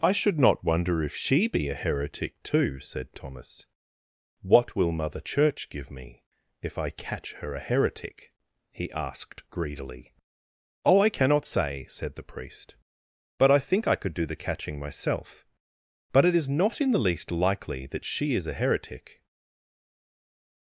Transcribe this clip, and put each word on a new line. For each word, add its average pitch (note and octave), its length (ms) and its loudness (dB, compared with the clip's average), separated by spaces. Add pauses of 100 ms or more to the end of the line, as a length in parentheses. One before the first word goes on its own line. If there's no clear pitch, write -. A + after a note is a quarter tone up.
"I F3 100 4
should F#3 260 0
not A2+ 240 4
wonder E2+ 400 2
if D2 120 -4
she D3 320 0
be D2+ 220 -2
a C#2 60 -2
heretic, C#2+ 680 -4
too," F#2 380 -2
said - 340 -10
Thomas. - 540 -14 (760)
"What A2 340 6
will F2 160 4
Mother D#2 280 -2
Church - 500 0
give C#2+ 220 -10
me, B1+ 320 -14 (360)
if E2+ 200 -6
I D2+ 100 -2
catch - 440 -10
her D2 200 -8
a C#2 60 -6
heretic?" - 760 -2 (380)
he - 220 -6
asked - 580 -8
greedily. C#2+ 640 -8 (680)
"Oh, F#3 160 6
I G#3 100 4
cannot D3 360 2
say," C#2+ 420 -2
said - 280 -6
the - 140 -12
priest, - 460 -12 (600)
"but C3+ 140 6
I C#3+ 80 6
think G3+ 280 0
I A#2 80 4
could E2+ 200 -4
do E2+ 100 0
the D#2 100 -6
catching - 440 -6
myself; - 680 -6 (680)
but C#3+ 140 6
it F3 80 4
is D#3 160 2
not E3+ 320 2
in C4+ 100 2
the D#3 140 2
least F2 240 0
likely E2+ 580 0
that - 180 -6
she D3 280 -2
is F2 140 -2
a D2+ 60 -4
heretic. - 680 -4 (1600)